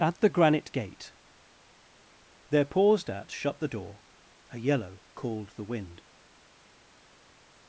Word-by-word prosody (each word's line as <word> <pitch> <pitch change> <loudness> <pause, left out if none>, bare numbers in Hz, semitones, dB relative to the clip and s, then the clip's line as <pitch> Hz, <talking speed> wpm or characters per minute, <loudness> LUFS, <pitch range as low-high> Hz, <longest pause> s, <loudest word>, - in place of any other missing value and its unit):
At 165 +2 +2
the 210 - +6
Granite 155 -5 +4
Gate 110 -9 -7 1.3
There 145 -1 +4
paused 195 +6 +4
at 100 - -9
shut - - -4
the - - -2
door - - -10 0.5
A 120 - -11
yellow 115 -7 -1
called 110 -4 -6
the 105 - -8
Wind. 100 -7 -9
130 Hz, 115 wpm, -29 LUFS, 105-155 Hz, 1.3 s, the